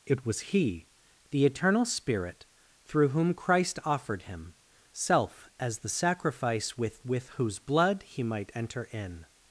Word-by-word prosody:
It 135 -2 0
was 110 -2 -1
He, 110 - 0 0.4
the 140 0 +4
Eternal 190 - +4
Spirit, 95 - -2 0.4
through 150 -2 +4
whom 165 +5 +2
Christ 180 0 +2
offered 130 -10 -2
Him 85 -3 -14 0.4
self - - +1
as 120 -3 -3
the 110 - -8
sacrifice 135 - 0
with 115 +1 -5
with 125 0 -3
whose 110 -7 -2
blood 170 - +3
He 130 - -7
might 110 -4 -4
enter 115 0 -6
in. 95 -7 -9
125 Hz, 145 wpm, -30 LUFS, 110-160 Hz, 0.4 s, the